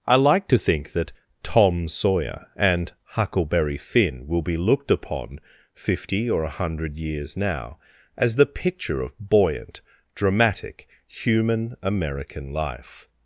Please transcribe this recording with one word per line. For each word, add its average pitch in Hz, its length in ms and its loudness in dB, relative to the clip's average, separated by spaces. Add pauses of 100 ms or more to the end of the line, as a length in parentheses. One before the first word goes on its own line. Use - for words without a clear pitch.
I 123 80 6
like 143 320 4
to 123 100 4
think 78 360 0
that 82 180 -2 (320)
"Tom 87 440 4
Sawyer" 82 680 -2
and 90 360 0 (120)
"Huckleberry 82 760 0
Finn" 69 480 0
will 82 160 0
be 82 160 -2
looked 101 320 0
upon, 67 500 -2 (360)
fifty - 520 -2
or 90 160 0
a 76 120 -6
hundred 80 420 -4
years 76 400 -6
now, 78 400 -4 (400)
as 113 180 2
the 139 220 4
picture - 460 -4
of 67 160 -8
buoyant, 87 640 2 (340)
dramatic, 104 720 0 (200)
human 113 760 0
American 73 680 -4
life. 71 580 -8 (160)